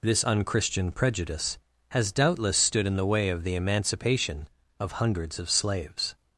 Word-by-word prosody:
This 110 -1 +4
unchristian 105 -3 0
prejudice 85 - -2 0.3
has 110 -5 0
doubtless 140 - +2
stood 105 -3 +5
in 95 - 0
the 95 0 -1
way 105 -1 +2
of 85 -2 -3
the 90 0 -3
emancipation 100 - 0 0.3
of - - -5
hundreds 85 -8 -3
of 85 -1 -6
slaves. 95 -6 0
100 Hz, 150 wpm, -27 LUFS, 90-110 Hz, 0.3 s, stood